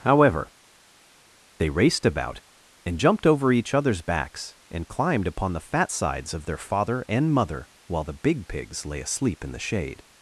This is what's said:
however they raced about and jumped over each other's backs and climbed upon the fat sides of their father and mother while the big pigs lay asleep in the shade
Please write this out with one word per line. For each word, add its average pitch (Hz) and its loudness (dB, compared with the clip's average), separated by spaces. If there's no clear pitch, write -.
however 127 6
they 80 0
raced 92 2
about 69 -2
and 87 -4
jumped 180 4
over 139 4
each 120 2
other's 131 2
backs - -6
and 85 -6
climbed 127 -2
upon 90 -2
the 80 -6
fat 165 -2
sides 67 -4
of 78 -8
their 82 -6
father 104 -4
and 147 2
mother 117 -2
while 80 -2
the 78 -8
big 127 -2
pigs - -10
lay 73 -6
asleep - -4
in 67 -8
the 58 -10
shade 80 -6